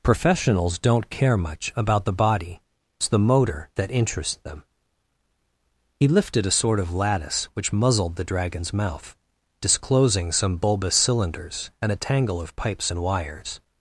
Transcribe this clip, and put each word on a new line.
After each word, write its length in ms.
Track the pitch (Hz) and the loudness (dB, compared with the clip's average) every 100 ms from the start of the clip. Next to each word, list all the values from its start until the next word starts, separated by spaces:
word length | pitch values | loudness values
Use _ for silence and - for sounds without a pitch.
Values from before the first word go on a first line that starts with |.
Professionals 760 | - 113 165 185 - 95 87 87 | 2 2 2 2 2 2 0 0
don't 320 | 123 117 - | 2 2 0
care 260 | - 135 113 | 0 2 2
much 340 | 80 78 - | -2 -8 -8
about 300 | - 107 104 | -4 0 0
the 80 | 101 | 0
body; 480 | 92 110 107 87 - _ _ _ _ | 2 2 2 -4 -16 _ _ _ _
it's 100 | - | 0
the 120 | 107 | 2
motor 500 | 107 135 117 - - | 4 4 2 -2 -8
that 160 | - 95 | -6 -2
interests 480 | 127 113 - - - | 0 0 -2 -6 -8
them." 180 | 76 78 _ _ _ _ _ _ _ _ _ _ _ _ _ _ | -12 -16 _ _ _ _ _ _ _ _ _ _ _ _ _ _
He 80 | 143 | 4
lifted 400 | 180 - 120 95 | 4 2 0 0
a 60 | |
sort 260 | - 113 107 | 0 2 0
of 140 | 87 | 0
lattice 560 | 87 101 98 82 - - | 0 0 0 -2 -6 -6
which 200 | - - | -6 -2
muzzled 420 | 104 123 113 87 | 2 2 2 0
the 80 | 82 | -4
dragon's 500 | 87 90 90 87 87 | -4 -2 -2 -6 -4
mouth, 440 | 101 101 71 - - _ _ _ _ | -2 -2 -6 -14 -20 _ _ _ _
disclosing 720 | 101 - - 131 131 98 85 | -2 -2 2 4 4 2 -2
some 260 | - 98 87 | -2 -2 0
bulbous 380 | 104 104 92 | 0 0 0
cylinders 760 | - - 120 90 76 - - - _ | 2 2 2 -2 -4 -12 -12 -14 _
and 80 | 107 | -4
a 60 | 101 | -4
tangle 440 | - 139 120 87 | -2 0 0 -2
of 140 | 85 | -6
pipes 380 | - 113 92 - | -6 -6 -4 -4
and 100 | 87 | -2
wires. 600 | 87 95 78 76 - - _ _ | -2 -2 -4 -10 -14 -14 _ _